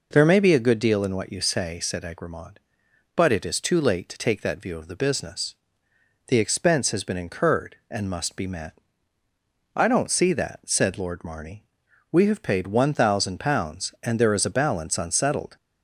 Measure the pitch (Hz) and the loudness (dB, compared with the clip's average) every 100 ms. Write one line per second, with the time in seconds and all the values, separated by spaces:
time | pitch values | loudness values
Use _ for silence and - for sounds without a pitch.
0 | _ 147 151 196 190 147 117 110 113 104 | _ 4 6 6 6 4 4 2 2 2
1 | 98 95 - - - - 87 85 - 92 | 0 -4 -6 -6 -4 -4 -6 -6 -6 -6
2 | 87 85 85 82 85 98 _ _ _ _ | -8 -12 -12 -12 -14 -20 _ _ _ _
3 | _ - 165 98 87 - - 175 135 87 | _ 2 4 4 0 -6 0 2 2 0
4 | - - - 101 101 78 95 82 80 92 | -4 -4 -2 0 -2 -4 -8 -10 -12 -4
5 | 139 135 82 - - _ _ _ _ _ | -4 -2 -8 -10 -10 _ _ _ _ _
6 | _ _ - 123 104 - 175 160 - 104 | _ _ 0 0 0 0 2 2 0 -4
7 | - 92 87 - 165 104 - - _ 110 | -4 -6 -8 -2 0 0 -4 -20 _ -6
8 | 98 87 - - 95 87 78 _ _ _ | -6 -4 -6 -6 -8 -8 -12 _ _ _
9 | _ _ _ _ _ _ _ - 202 240 | _ _ _ _ _ _ _ 0 2 2
10 | 101 - 180 139 80 - - - 107 92 | 0 0 2 2 -4 -8 -6 0 0 0
11 | 90 87 87 80 78 107 _ _ _ _ | -8 -8 -10 -12 -14 -16 _ _ _ _
12 | _ 160 202 214 - 95 92 107 143 143 | _ 4 4 2 -2 -2 0 2 2 4
13 | 113 101 98 90 147 135 80 87 - _ | 4 4 0 -4 -2 -2 -2 -8 -12 _
14 | 120 113 113 101 101 123 147 95 80 - | -4 2 2 2 0 0 0 -2 -4 -6
15 | 87 - 139 131 - - _ _ | -2 -2 0 -2 -8 -18 _ _